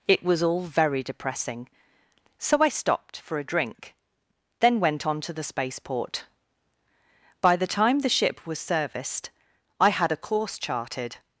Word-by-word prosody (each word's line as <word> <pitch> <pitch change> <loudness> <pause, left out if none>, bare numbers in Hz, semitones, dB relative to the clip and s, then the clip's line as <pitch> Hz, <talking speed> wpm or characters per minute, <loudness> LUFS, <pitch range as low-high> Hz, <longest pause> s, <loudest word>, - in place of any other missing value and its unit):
It 195 - +6
was 175 -2 +2
all 170 +1 +2
very 155 -5 +1
depressing, 130 -2 -6 0.7
so 295 0 +2
I 310 - +7
stopped - - -2
for - - -6
a - - -4
drink, - - -3 0.6
then 235 -1 +6
went 155 -5 +1
on 155 0 -1
to 170 - -6
the 155 -1 -7
spaceport. 130 -2 -4 1.1
By 180 -1 +6
the 185 +1 -1
time 220 +9 +3
the 270 -2 +1
ship - - +2
was 160 -2 -5
serviced, 155 -5 -3 0.5
I - - +8
had 175 -5 +1
a 160 - 0
course 215 +5 -3
charted. 120 0 -5
165 Hz, 155 wpm, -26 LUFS, 145-195 Hz, 1.1 s, I